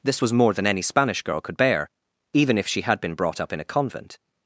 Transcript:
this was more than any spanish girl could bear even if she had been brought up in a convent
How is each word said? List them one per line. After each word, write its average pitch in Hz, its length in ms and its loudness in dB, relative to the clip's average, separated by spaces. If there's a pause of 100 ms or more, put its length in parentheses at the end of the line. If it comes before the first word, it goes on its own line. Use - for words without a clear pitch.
this 135 200 0
was 117 100 2
more 117 220 6
than 101 140 0
any 95 140 0
spanish 127 400 0
girl 78 200 -4
could - 180 -12
bear 110 320 2 (440)
even 131 260 2
if 98 80 -2
she 98 160 -4
had 107 180 0
been 82 140 -6
brought 82 260 -4
up 82 120 -6
in 82 80 -6
a - 40 -12
convent - 540 -6 (260)